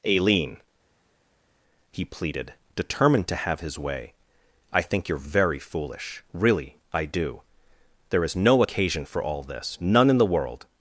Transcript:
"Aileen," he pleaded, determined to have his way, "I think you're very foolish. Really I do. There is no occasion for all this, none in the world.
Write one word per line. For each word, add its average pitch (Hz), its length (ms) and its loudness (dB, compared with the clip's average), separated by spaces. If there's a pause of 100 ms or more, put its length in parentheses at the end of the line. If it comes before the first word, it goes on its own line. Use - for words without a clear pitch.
"Aileen," 92 520 2 (1300)
he 92 160 -6
pleaded, 71 480 -8 (220)
determined 139 540 2
to 85 120 -4
have 82 200 -4
his 78 180 -10
way, 69 340 -8 (580)
"I 90 120 0
think - 260 -4
you're 80 80 -2
very 76 420 0
foolish. - 640 -8 (120)
Really 87 420 0 (160)
I 80 140 -2
do. 76 340 -4 (720)
There 87 140 2
is 78 120 -4
no 117 260 6
occasion 92 460 0
for - 160 -6
all 73 220 -6
this, 67 360 -12
none 117 300 6
in 131 80 4
the 117 80 6
world. 71 400 -2 (140)